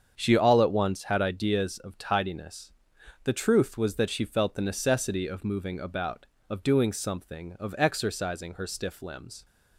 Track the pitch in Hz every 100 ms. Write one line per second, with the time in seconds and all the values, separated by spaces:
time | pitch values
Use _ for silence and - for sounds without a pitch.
0 | _ - - 113 120 120 110 104 98 92
1 | - 101 95 92 107 101 98 - 98 -
2 | - 101 95 80 78 - - _ _ _
3 | - - - 120 - 226 - - 110 101
4 | 110 - 104 110 104 - 98 - 131 127
5 | - 95 92 95 104 98 95 87 90 92
6 | 87 - _ _ _ 104 131 139 117 -
7 | - 90 - 82 87 92 104 90 151 -
8 | 110 - 92 87 85 85 95 - 95 -
9 | 87 67 - - _ _ _